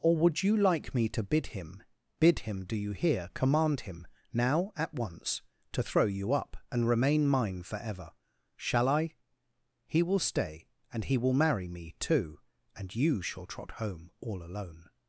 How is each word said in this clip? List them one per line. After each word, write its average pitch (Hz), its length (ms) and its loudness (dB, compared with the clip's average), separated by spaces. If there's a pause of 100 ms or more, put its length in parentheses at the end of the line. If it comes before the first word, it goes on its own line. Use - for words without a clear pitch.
"Or 165 160 4
would 160 260 4
you 208 140 4
like 185 380 2
me 117 140 4
to 113 140 0
bid 151 240 0
him, 90 360 -10 (360)
bid 165 200 6
him, 95 260 -4
do 113 100 -4
you 104 160 -4
hear, 98 420 0
command 151 480 2
him, 85 260 -10 (260)
now, 139 420 0
at 160 180 -6
once, 107 480 -6 (300)
to - 120 -2
throw 151 220 4
you 98 280 -2
up, - 240 -4 (140)
and 120 160 2
remain 139 400 2
mine 107 360 0
for 107 140 -6
ever? 98 340 -8 (460)
Shall 123 300 0
I? 156 280 0 (720)
He 160 160 2
will 180 180 2
stay, 80 480 -4 (240)
and 110 120 -2
he 127 140 2
will 127 160 2
marry 131 340 2
me 85 320 -10
too, 95 400 0 (360)
and 95 180 -10
you 120 280 2
shall 90 240 -8
trot - 260 -10
home 90 480 -8
all 98 220 -6
alone. 85 480 -10 (180)